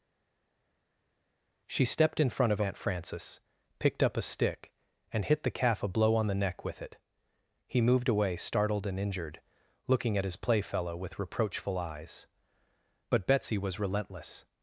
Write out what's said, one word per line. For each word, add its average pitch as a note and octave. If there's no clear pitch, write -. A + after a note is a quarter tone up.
She -
stepped -
in C3
front A2+
of G2+
Aunt G2
Frances, -
picked -
up B2
a A2
stick, -
and G#2+
hit -
the A#2+
calf A#2
a G#2+
blow A2
on A2
the G2+
neck G2
with F2
it. -
He -
moved B2
away, G2+
startled G#2
and F#2+
injured, F2+
looking A#2+
at F#2
his F#2
playfellow F#2
with F2+
reproachful G2
eyes. D#2+
But A2
Betsy B2+
was F#2+
relentless. G2